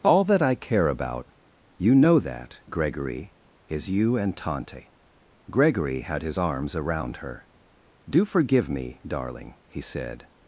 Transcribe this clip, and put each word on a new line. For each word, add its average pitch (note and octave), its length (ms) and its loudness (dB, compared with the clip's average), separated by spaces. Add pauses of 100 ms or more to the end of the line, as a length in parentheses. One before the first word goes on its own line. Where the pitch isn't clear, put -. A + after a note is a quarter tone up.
All F#3+ 200 6
that F#3 180 4
I C3 140 2
care F#2+ 320 2
about, B1 400 -4 (500)
you G#2 160 4
know D#3 240 8
that, B1 400 -6 (140)
Gregory, D2 640 -4 (320)
is D#2 200 -6
you G#2+ 300 2
and G2+ 180 -2
Tante." C2+ 520 -8 (640)
Gregory F#2+ 500 2
had D2 220 -6
his D#2+ 160 -4
arms D2 400 -2
around D#2 400 -4
her. - 320 -14 (600)
"Do F#3+ 160 4
forgive C3 440 2
me, B1+ 360 -6
darling," B1+ 500 -8 (120)
he - 140 -10
said. A#1+ 480 -8 (180)